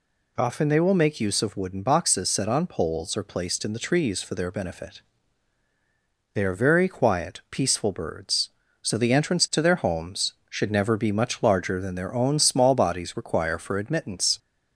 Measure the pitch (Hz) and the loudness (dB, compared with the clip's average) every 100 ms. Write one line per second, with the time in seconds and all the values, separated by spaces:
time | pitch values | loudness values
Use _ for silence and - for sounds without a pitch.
0 | _ _ _ - 123 - 151 151 175 196 | _ _ _ -2 -2 0 2 4 4 4
1 | 156 - 107 - 107 - 92 95 101 156 | 2 2 -2 0 -2 -4 -6 -4 2 2
2 | - - 92 - 101 131 180 - 85 80 | 2 0 0 -2 0 -2 -2 0 0 0
3 | 90 110 - - 90 - 110 110 - 175 | -4 -6 -4 -6 -4 -4 -4 -6 -2 0
4 | 135 90 - 98 90 104 90 - - - | 0 -4 -6 -6 -4 -4 -8 -10 -14 -16
5 | _ _ _ _ _ _ _ _ _ _ | _ _ _ _ _ _ _ _ _ _
6 | _ _ _ 110 98 90 131 170 185 - | _ _ _ -2 -2 2 2 4 2 2
7 | 117 87 82 - _ - 131 - 107 92 | 2 2 -4 -14 _ -4 -2 0 -2 -4
8 | 82 92 98 - - _ _ _ - 110 | -10 -10 -6 -4 -4 _ _ _ -6 0
9 | 117 131 151 175 - - 160 175 101 82 | 2 2 2 -2 0 2 2 2 0 -2
10 | 85 98 - _ _ - 107 104 101 110 | -6 -6 -6 _ _ -4 0 0 2 2
11 | 110 101 120 - 120 95 87 92 95 90 | 2 0 -2 2 4 4 0 -4 -4 -6
12 | 95 120 127 151 - 139 127 127 92 87 | -6 -2 0 2 2 4 4 6 2 0
13 | 87 - - 87 80 82 - 98 104 156 | -8 -10 -2 -2 0 -4 -4 -6 -2 -6
14 | - 90 - - _ _ _ | -6 -4 -2 -2 _ _ _